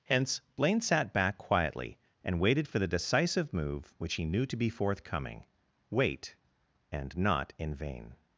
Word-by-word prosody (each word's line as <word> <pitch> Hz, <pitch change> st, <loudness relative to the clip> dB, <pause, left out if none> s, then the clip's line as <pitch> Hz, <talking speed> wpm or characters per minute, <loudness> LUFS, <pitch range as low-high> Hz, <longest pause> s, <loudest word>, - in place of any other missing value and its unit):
Hence 130 Hz, 0 st, +2 dB
Blaine 220 Hz, +3 st, +3 dB
sat 170 Hz, -9 st, +3 dB
back 95 Hz, 0 st, +3 dB
quietly, 60 Hz, 0 st, 0 dB, 0.3 s
and 90 Hz, -2 st, -1 dB
waited 135 Hz, -, +4 dB
for -, -, -1 dB
the 95 Hz, -, +1 dB
decisive 170 Hz, -, +2 dB
move 75 Hz, -5 st, -4 dB
which -, -, -3 dB
he 85 Hz, -, -1 dB
knew 100 Hz, +11 st, +1 dB
to 125 Hz, -, -5 dB
be 115 Hz, -1 st, +1 dB
forthcoming 100 Hz, -2 st, -4 dB, 0.5 s
wait, 65 Hz, -, 0 dB, 0.6 s
and 70 Hz, +1 st, -7 dB
not 90 Hz, -7 st, +1 dB
in 80 Hz, -2 st, -5 dB
vain. 65 Hz, -4 st, -10 dB
95 Hz, 160 wpm, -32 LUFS, -, 0.6 s, waited